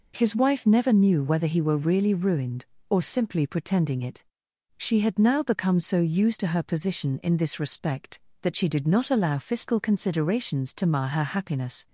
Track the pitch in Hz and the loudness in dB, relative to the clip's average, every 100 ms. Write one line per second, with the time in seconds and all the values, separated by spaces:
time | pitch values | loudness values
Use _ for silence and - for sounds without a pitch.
0 | _ - 226 220 269 277 214 226 254 214 | _ -2 0 2 0 2 4 4 4 4
1 | 196 165 139 160 160 170 151 151 156 185 | 4 4 2 0 2 0 2 0 2 2
2 | 208 190 190 160 127 123 - - _ 190 | 2 0 0 0 -2 -6 -12 -20 _ -2
3 | - 254 220 165 143 170 - 190 156 127 | 0 -2 -2 -2 -2 -2 -2 0 0 -2
4 | 123 - _ _ _ _ _ _ - 220 | -6 -10 _ _ _ _ _ _ 0 2
5 | 214 - 220 277 294 208 185 180 - 180 | 2 2 2 2 0 0 2 2 2 0
6 | 170 165 220 220 180 170 160 160 185 - | 0 2 0 0 -2 -2 -2 -4 -2 -2
7 | 143 135 180 165 160 - 151 - 160 135 | -4 -2 0 0 0 -2 -6 -4 -4 -6
8 | - - - _ 180 - 180 147 147 202 | -8 -20 -20 _ -4 -2 0 0 2 0
9 | - 247 170 143 - 233 - 226 - 202 | 2 0 0 -2 -4 -6 -2 -2 0 0
10 | 196 160 151 226 - 139 131 - 175 143 | 0 0 0 -2 -2 -4 -4 -2 0 0
11 | 131 156 143 196 190 139 127 - - | 0 -2 -2 -4 -4 -6 -4 -8 -10